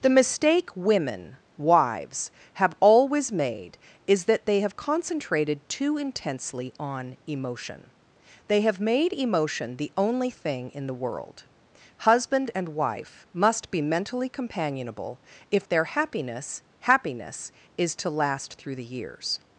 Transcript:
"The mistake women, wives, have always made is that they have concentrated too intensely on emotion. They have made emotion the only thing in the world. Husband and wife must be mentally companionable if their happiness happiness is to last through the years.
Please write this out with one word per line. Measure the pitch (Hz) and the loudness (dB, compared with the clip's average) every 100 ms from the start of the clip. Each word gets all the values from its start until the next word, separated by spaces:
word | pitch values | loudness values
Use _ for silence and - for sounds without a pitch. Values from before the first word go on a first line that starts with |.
"The | 269 | 8
mistake | 262 254 - 302 339 - | 6 4 2 4 4 0
women, | 185 185 208 139 95 85 131 _ - | -2 2 2 2 -6 -12 -20 _ -2
wives, | 151 170 127 104 65 - - _ - | 4 6 6 -2 -8 -10 -10 _ -20
have | - 185 - | 0 0 6
always | 202 226 269 294 269 | 8 8 6 0 -2
made | 196 131 101 90 - - - - | -2 -2 -4 -12 -18 -20 -12 2
is | 196 175 | 2 4
that | 220 - | 0 2
they | 202 | 0
have | 202 - | 0 -4
concentrated | - 320 - 320 - 156 151 147 _ | -2 -2 -2 -6 -2 0 0 -2 _
too | - 285 294 | -4 -2 -2
intensely | 277 - 165 131 - 123 127 - | -4 -6 -6 -6 -8 -8 -10 -8
on | 143 135 127 131 - | -6 -6 -8 -12 -8
emotion. | 139 131 120 - - - _ _ _ _ - - | -6 -6 -6 -10 -14 -18 _ _ _ _ -20 0
They | 208 | 2
have | 220 185 | 2 2
made | 214 247 330 | 0 2 2
emotion | - 254 180 156 - 117 127 | 0 0 2 0 -2 -6 -6
the | 147 - | -4 0
only | 202 254 254 | 0 0 -4
thing | - 160 127 123 | -4 -6 -6 -8
in | 143 135 | -8 -8
the | |
world. | 127 123 87 - - - _ _ _ - _ | -4 -4 -4 -10 -18 -20 _ _ _ -20 _
Husband | 226 240 - 269 269 190 | 4 4 2 -2 -2 -4
and | 180 | -6
wife | 151 135 104 - - - | -2 -4 -4 -12 -20 -12
must | 170 208 226 - | 2 2 2 -4
be | 175 | -2
mentally | 147 165 202 247 254 | 0 0 -2 -4 -6
companionable | - 240 196 156 135 120 107 95 123 _ - - | -6 -6 -4 -4 -4 -8 -8 -10 -10 _ -20 -2
if | 196 - | -2 2
their | 165 | 0
happiness | 165 294 311 - 127 117 - - _ _ | 2 -2 -2 -4 -6 -8 -10 -14 _ _
happiness | - 262 165 120 82 - - _ _ - | 2 2 2 -6 -10 -14 -16 _ _ -2
is | 170 - | -2 -2
to | 175 | -4
last | 151 143 139 - | 0 0 0 -8
through | - 143 131 | -12 -10 -10
the | 117 | -8
years. | 127 85 58 - - _ | -8 -8 -8 -6 -6 _